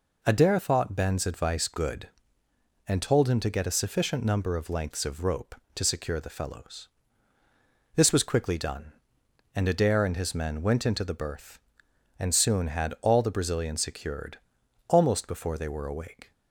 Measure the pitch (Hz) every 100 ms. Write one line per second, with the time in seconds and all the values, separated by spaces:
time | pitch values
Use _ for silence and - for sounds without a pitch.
0 | _ _ - 110 170 196 - 127 - 95
1 | 95 95 95 85 82 82 - - 76 60
2 | - _ _ _ _ _ _ _ - 95
3 | - 143 131 123 104 101 90 - 101 -
4 | 175 143 110 104 92 85 80 85 78 -
5 | - 71 92 80 - - _ - 80 85
6 | - 80 - - 73 58 - - - _
7 | _ _ _ _ _ _ _ _ _ -
8 | 160 147 - 123 - 85 78 69 73 _
9 | _ _ _ _ _ - 92 92 104 107
10 | 101 87 90 85 80 76 92 123 123 110
11 | 92 80 76 71 - - _ _ _ _
12 | _ _ 92 - - 101 82 80 80 -
13 | 107 117 117 98 87 85 82 76 - -
14 | 78 71 71 - _ _ _ _ - 170
15 | 156 98 - - 85 78 78 73 71 73
16 | 85 - - _ _